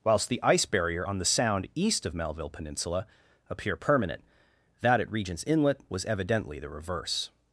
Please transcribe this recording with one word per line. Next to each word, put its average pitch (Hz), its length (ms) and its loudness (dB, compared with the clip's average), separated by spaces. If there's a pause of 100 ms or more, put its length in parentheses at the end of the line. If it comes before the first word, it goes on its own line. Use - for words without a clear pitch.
Whilst 107 260 4
the - 120 -2
ice 175 240 4
barrier 85 420 0
on 98 140 -4
the 92 60 -4
sound 104 500 2
east 208 320 0
of 82 100 -4
Melville 78 360 -4
Peninsula 85 560 -4 (440)
appear - 260 -4
permanent, 107 480 0 (580)
that 120 180 6
at 92 120 -2
Regent's 92 320 -4
Inlet 147 460 2
was 92 160 -4
evidently 98 540 -2
the 71 100 -10
reverse. 80 600 -6 (220)